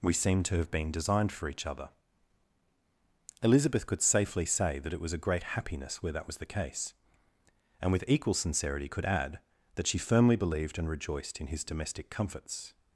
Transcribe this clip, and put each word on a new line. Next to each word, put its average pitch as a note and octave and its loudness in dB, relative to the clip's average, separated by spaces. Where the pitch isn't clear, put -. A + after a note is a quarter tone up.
We F2+ 4
seem F#2+ 4
to F#2 0
have E2 0
been D#2 -2
designed G2+ 2
for - -8
each C#2+ -8
other." C#2 -8
Elizabeth B2+ 6
could - -2
safely G2 2
say D#2+ 0
that D2+ -4
it E2 -6
was E2 -4
a E2 -4
great F2+ 0
happiness - -6
where E2 -4
that D2+ -6
was - -10
the - -10
case, - -6
and F#2 2
with F#2 2
equal B2+ 4
sincerity C#2+ -2
could E2+ -4
add, D#2 0
that F2 -2
she - 0
firmly A#2+ 6
believed D#2+ -2
and D#2+ -2
rejoiced D2 -6
in C#2+ -8
his D#2 -6
domestic - -6
comforts. - -8